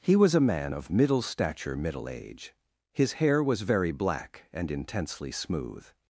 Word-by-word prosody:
He 185 - +6
was 200 -4 +7
a 165 - +7
man 80 - +1
of 70 -1 -8
middle 135 -2 +4
stature 70 -9 -3
middle 75 -3 -5
age. 60 -2 -12 0.4
His 135 -2 +2
hair 150 -1 +3
was 130 -6 0
very 95 -4 +1
black 70 - -4
and 80 -2 -5
intensely 70 -2 -6
smooth. - - -6
100 Hz, 165 wpm, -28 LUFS, -, 0.4 s, was